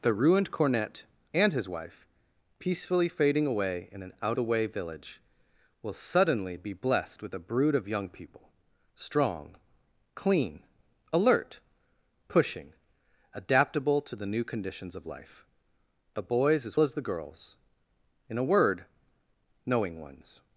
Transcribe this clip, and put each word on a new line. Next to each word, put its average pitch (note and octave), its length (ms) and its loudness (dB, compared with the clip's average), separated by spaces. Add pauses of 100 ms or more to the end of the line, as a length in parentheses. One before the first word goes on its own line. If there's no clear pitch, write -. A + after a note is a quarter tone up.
The A#2 120 4
ruined F3 340 4
cornet B2 560 0 (260)
and F#3+ 220 2
his G#2 160 -2
wife, E2+ 380 -10 (500)
peacefully F3+ 500 0
fading D3+ 380 2
away F#2+ 460 0
in G2 100 -10
an F#2 200 -12
out A#2 160 0
the B2 100 0
way A2+ 220 2
village, E2+ 560 -8 (600)
will G#2 120 -8
suddenly A#2 640 0
be F#2 160 -8
blessed A2 500 -2
with G2+ 120 -10
a F#2+ 60 -8
brood C#3 360 0
of G2+ 120 -2
young G2+ 200 -2
people, - 400 -18 (480)
strong, F#2+ 600 -2 (580)
clean, C3+ 460 0 (500)
alert, F#3 480 2 (720)
pushing, D#2 420 0 (600)
adaptable C#3 680 2
to B2 160 -8
the G2+ 100 -8
new A2 200 -2
conditions F#2+ 500 -8
of E2 100 -12
life C#2+ 400 -14 (680)
the G#2+ 80 -4
boys C#3 420 2
as A2+ 160 -2
as D3 140 4
the C#3+ 80 -4
girls E2 560 -8 (720)
in A2 80 -4
a B2+ 60 0
word, C3+ 420 2 (800)
"knowing G2+ 340 0
ones." C#2+ 420 -18 (140)